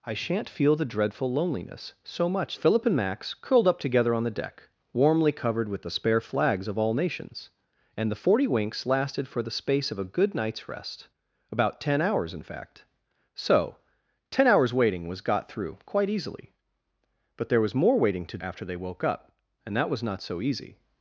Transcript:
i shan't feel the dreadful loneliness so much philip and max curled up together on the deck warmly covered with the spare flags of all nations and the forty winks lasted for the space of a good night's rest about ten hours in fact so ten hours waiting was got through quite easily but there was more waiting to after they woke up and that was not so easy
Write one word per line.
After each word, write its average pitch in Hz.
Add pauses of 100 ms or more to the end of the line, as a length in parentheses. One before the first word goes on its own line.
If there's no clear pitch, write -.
i 113
shan't -
feel 147
the 156
dreadful 107
loneliness 135 (100)
so -
much 180
philip 214
and 196
max 95
curled 233
up 180
together 120
on 117
the 117
deck - (240)
warmly 151
covered 113
with 101
the 104
spare 113
flags 117
of 101
all 110
nations - (480)
and 110
the 107
forty 240
winks 107
lasted 135
for 120
the 113
space 139
of 98
a 95
good 196
night's 110
rest - (440)
about 110
ten 143
hours 123
in 78
fact - (500)
so - (540)
ten 269
hours 139
waiting 95
was 92
got -
through 87
quite 202
easily 165 (840)
but 117
there 117
was 104
more 214
waiting 92
to 107
after 92
they 90
woke 90
up - (280)
and 101
that 147
was 113
not 101
so 90
easy 123 (240)